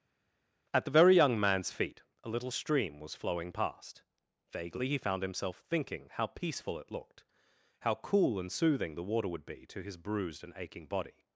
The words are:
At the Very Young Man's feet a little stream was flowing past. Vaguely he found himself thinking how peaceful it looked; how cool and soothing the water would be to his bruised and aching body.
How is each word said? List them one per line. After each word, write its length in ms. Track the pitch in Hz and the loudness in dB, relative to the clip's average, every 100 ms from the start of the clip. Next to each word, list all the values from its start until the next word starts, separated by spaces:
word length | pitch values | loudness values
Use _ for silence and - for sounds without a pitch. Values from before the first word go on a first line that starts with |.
| _ _ _ _ _ _ _ | _ _ _ _ _ _ _
At 100 | 135 | -2
the 60 | 139 | 4
Very 260 | 151 180 185 | 8 10 10
Young 240 | 143 113 | 6 6
Man's 320 | 101 95 92 | 4 4 0
feet 300 | - 87 - _ _ | -4 -4 -4 _ _
a 40 | 117 | -6
little 220 | 117 123 | -4 -4
stream 500 | - - 147 92 73 | -6 0 0 0 -6
was 160 | 76 | -14
flowing 380 | - 101 87 87 | -6 -4 -2 -4
past. 500 | 104 95 - - - _ _ _ _ _ | -2 -2 -4 -20 -20 _ _ _ _ _
Vaguely 380 | 87 85 - 131 | -8 -8 -4 -2
he 80 | 139 | -2
found 260 | 104 95 | -2 -2
himself 400 | 95 92 95 - _ | -2 -4 -6 -8 _
thinking 400 | 165 135 80 - | -4 -4 -8 -8
how 160 | - 113 | -6 -6
peaceful 500 | - 170 - - 80 | -4 -6 -6 -6 -8
it 140 | 71 | -6
looked; 320 | 95 - - _ _ _ _ _ _ | -10 -10 -20 _ _ _ _ _ _
how 120 | 117 | -4
cool 420 | 110 - 202 165 98 | -4 0 2 4 0
and 140 | 90 | -4
soothing 440 | - 165 135 87 | 0 2 2 -2
the 140 | 78 92 | -4 -2
water 200 | 113 101 | -2 -2
would 160 | 85 | -6
be 200 | 76 73 - | -8 -16 -12
to 140 | 101 | -12
his 140 | 92 | -10
bruised 480 | 87 92 107 90 78 | -10 -4 -2 -2 -6
and 100 | 85 95 | -14 -12
aching 300 | 90 - 76 | -12 -12 -4
body. 360 | 98 73 _ _ | -4 -4 _ _